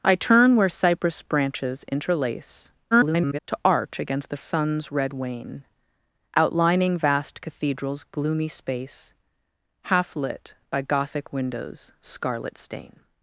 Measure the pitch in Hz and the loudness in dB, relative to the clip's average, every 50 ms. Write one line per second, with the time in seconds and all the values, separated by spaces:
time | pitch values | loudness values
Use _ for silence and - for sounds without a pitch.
0 | - 190 190 185 - - 233 233 247 254 254 226 196 180 - - - 175 175 - | 4 4 2 2 4 6 6 8 8 8 6 6 4 2 2 2 2 2 2 4
1 | - 170 - - - _ - 147 139 139 - - 139 127 131 135 - - 139 147 | 0 -2 -2 -4 -4 _ 0 2 2 0 -2 -4 -4 -4 -4 -6 -6 -4 -4 -4
2 | - - 180 156 135 120 113 - - - - - - - _ _ _ _ 233 233 | 0 0 0 0 0 -2 -2 -6 -10 -14 -16 -18 -18 -20 _ _ _ _ 4 4
3 | 240 151 165 170 165 143 139 147 _ - - - _ 190 170 123 110 - - - | 4 4 2 2 0 0 -2 -6 _ -6 -6 0 _ 2 2 2 0 -4 -6 -8
4 | 147 - 135 139 139 - - 143 - - - 160 151 151 151 156 151 - 143 143 | -4 -2 -4 -4 -4 -6 -8 -10 -6 -4 -2 -2 0 0 -2 -4 -4 -4 -4 -2
5 | 135 135 135 131 131 127 123 120 117 - - 143 139 _ _ _ _ _ _ _ | -2 -2 -4 -6 -6 -6 -8 -8 -10 -12 -14 -14 -16 _ _ _ _ _ _ _
6 | _ _ _ _ _ _ - 160 160 - - 170 165 170 180 185 185 185 180 165 | _ _ _ _ _ _ 2 2 4 4 4 2 4 4 4 4 2 2 2 2
7 | 156 147 143 143 147 - - - - 160 - _ - 143 135 - 143 135 143 147 | 2 2 2 0 -2 -6 -14 -12 -12 -12 -8 _ -2 -2 -2 -2 -4 -6 -6 -8
8 | - _ - 147 143 151 160 156 156 156 - - _ - 131 123 131 131 - - | -10 _ -6 -4 -2 -2 0 -2 -2 -4 -8 -8 _ -6 -6 -6 -8 -10 -14 -20
9 | - - _ _ _ _ _ _ _ _ _ _ _ _ _ _ _ - 190 180 | -20 -20 _ _ _ _ _ _ _ _ _ _ _ _ _ _ _ 0 2 2
10 | 180 - - 151 139 131 - - _ - - _ _ _ - 139 135 - 147 139 | 2 0 -4 -4 -4 -4 -6 -8 _ -20 -20 _ _ _ -4 -4 -2 0 0 0
11 | 143 143 - 147 - - - 135 131 127 123 117 107 - - - - - _ _ | 0 -2 -6 -8 -8 -6 -6 -4 -4 -4 -6 -6 -8 -10 -12 -14 -18 -20 _ _
12 | - - - - - 131 120 117 - - _ - - - - - - - _ _ | -12 -12 -8 -4 -4 -4 -4 -4 -6 -8 _ -12 -14 -12 -12 -12 -12 -16 _ _
13 | _ _ _ _ | _ _ _ _